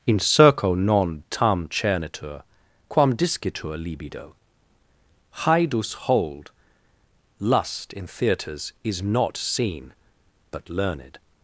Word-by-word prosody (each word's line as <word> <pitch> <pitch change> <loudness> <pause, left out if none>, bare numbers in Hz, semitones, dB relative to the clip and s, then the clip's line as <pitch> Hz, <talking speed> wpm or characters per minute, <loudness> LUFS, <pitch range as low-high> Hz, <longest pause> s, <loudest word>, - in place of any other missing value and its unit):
In 110 -3 +4
circo 140 - +6
non 95 -5 +1
tam 100 -8 +1
cernitur 75 0 -3 0.5
quam 140 -5 +3
discitur 115 - -3
libido. 80 -2 -11 1.1
Haedus 160 -9 +2
hold, 75 -1 -2 0.9
lust - - -1
in 100 -2 -11
theatres 75 -2 -3
is 100 -4 -4
not 105 +5 0
seen, 80 - -3 0.6
but - - -12
learned. 85 -7 -5
95 Hz, 95 wpm, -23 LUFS, 80-115 Hz, 1.1 s, circo